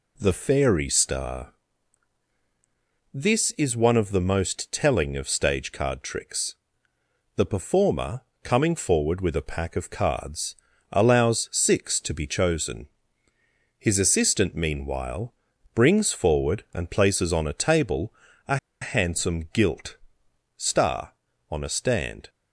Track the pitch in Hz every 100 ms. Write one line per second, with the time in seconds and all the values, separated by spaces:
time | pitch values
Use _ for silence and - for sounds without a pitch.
0 | _ _ 98 - - 139 139 85 69 -
1 | - 67 65 64 67 _ _ _ _ _
2 | _ _ _ _ _ _ _ _ _ _
3 | _ 139 175 220 - - 143 117 117 117
4 | 101 98 90 98 92 - - - 151 110
5 | 71 69 67 - 71 69 - - 69 65
6 | - - - - - - _ _ _ _
7 | _ _ _ - 101 95 - 180 196 76
8 | 67 127 _ _ - 123 160 165 - 82
9 | 76 90 92 76 - - 82 92 - -
10 | 90 64 69 76 - - _ _ _ -
11 | 117 123 117 113 - - - 185 - -
12 | - 80 73 - 92 85 - 57 - _
13 | _ _ _ _ _ _ _ _ 117 98
14 | 95 - 240 - 92 80 82 71 69 67
15 | 64 67 120 _ _ _ _ - 127 208
16 | 208 - 87 73 67 101 _ - 85 -
17 | 101 - 87 85 76 - - 165 123 71
18 | 104 _ _ _ - 135 _ _ - 123
19 | 87 82 92 82 80 - 98 - - -
20 | - _ _ _ _ _ - - 104 60
21 | - _ _ _ _ 78 71 - - 113
22 | 62 53 - _ _